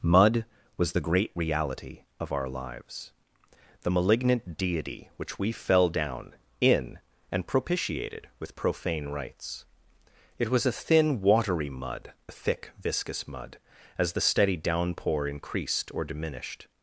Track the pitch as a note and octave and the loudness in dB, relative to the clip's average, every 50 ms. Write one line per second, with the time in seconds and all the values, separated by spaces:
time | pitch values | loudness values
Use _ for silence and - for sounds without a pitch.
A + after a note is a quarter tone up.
0 | - E2 E2+ F2+ G2+ - A#2 A#2 A2+ _ _ _ _ _ _ - F2+ E2 - F2+ | 4 8 8 8 8 8 6 2 -4 _ _ _ _ _ _ -2 -2 0 0 -2
1 | D2 E2+ E2+ F#2 A2 - _ E2+ E2+ D#2+ D2+ D2+ D#2 C#2 C2 - - C2 B1 - | 0 2 2 2 2 0 _ -2 -2 0 0 0 0 -2 -4 -8 -10 -14 -14 -16
2 | _ _ _ _ E2 D#2 D2+ C#2 C2+ C2 C2 C2 C2 B1 A#1+ A#1 - _ - - | _ _ _ _ -4 -2 -2 -2 -2 -4 -4 -6 -8 -8 -10 -12 -14 _ -16 -16
3 | - - _ _ _ _ _ _ _ _ _ _ - - _ _ - F2+ F#2 F2+ | -16 -16 _ _ _ _ _ _ _ _ _ _ -20 -20 _ _ -2 2 2 4
4 | F2+ F#2+ A2 B2 B2+ B2 B2+ A#2+ - F2 D#2+ - F#2+ F2+ F2 D#2+ - - B1 G#1+ | 6 4 4 4 4 2 2 2 0 -8 -6 -4 -2 -2 -2 -2 -4 -6 -10 -12
5 | - - _ - E2 - - - G2 A2+ - - - - F#2+ F#2 F#2 F2 E2 F2+ | -14 -18 _ -10 -10 -10 -4 -2 -2 -2 -2 -4 0 4 4 6 6 4 2 0
6 | D2+ C#2+ B1+ A#1+ G#1 G1+ - _ _ _ _ _ B2 B2+ A2+ D2+ B1+ A1+ G#1+ - | -2 -2 -4 -8 -10 -14 -18 _ _ _ _ _ 4 4 4 4 0 -6 -12 -16
7 | _ _ _ _ _ _ - F#2+ F2+ - - C3+ - - F3 F3 - - D#2+ C2 | _ _ _ _ _ _ -4 -4 -4 0 -2 -2 0 0 -4 -4 -2 -4 -4 -6
8 | A#1+ G#1+ - G1+ - - _ _ - - - - - F#2 E2 - - F2+ E2 D#2 | -6 -8 -8 -12 -14 -16 _ _ -12 -12 -8 -2 -2 -2 -2 0 -4 -4 -4 -2
9 | D2 C#2+ D2 C#2+ C2 A#1+ - _ - - - - - _ _ _ _ _ _ _ | -4 -4 -6 -6 -8 -8 -12 _ -14 -12 -12 -14 -16 _ _ _ _ _ _ _
10 | _ _ _ _ _ _ _ _ A#2+ A2 B2+ A#2+ - B2+ A2+ - - - D#3+ D#3+ | _ _ _ _ _ _ _ _ -2 0 0 2 2 0 -2 -2 0 4 4 6
11 | D#3 D#3 C#3 G#2 F#2+ G2 G#2+ A2+ A2 G#2 F2+ E2 D2+ C#2+ C2 B1+ C2 B1 A1+ A1 | 6 4 0 4 6 6 6 6 4 2 0 0 -2 -4 -6 -8 -8 -8 -8 -10
12 | - - - _ _ - - - - - F2 - - - _ - - E2+ D#2 - | -10 -16 -20 _ _ -18 -18 -4 -2 -2 -2 -2 -6 -20 _ -6 -6 -4 -4 -4
13 | - - D#2 - - - C#2 B1+ A#1 B1 - - _ _ - - - - _ - | -6 -6 -8 -8 -8 -10 -10 -10 -10 -12 -16 -20 _ _ -20 -20 -20 -14 _ -2
14 | F#2 F2 - F#2+ - - - - G#2 G2 F#2 E2 D#2 E2+ E2 E2+ F2 F2 E2+ - | -2 0 0 0 0 0 4 4 4 2 2 -2 0 0 0 2 0 0 -2 -2
15 | - F2 D#2 D2 C#2+ C#2+ C#2+ C#2+ - - - G2 D2+ - - - - - - E2+ | -2 0 0 0 -2 -4 -4 -8 -10 -6 -6 -6 -4 -2 -4 -6 -6 -6 -6 -6
16 | D#2+ D2+ D2+ D2+ D#2 D#2+ C2+ C2 - - - _ - _ _ _ | -4 -4 -4 -6 -6 -6 -6 -8 -10 -12 -14 _ -18 _ _ _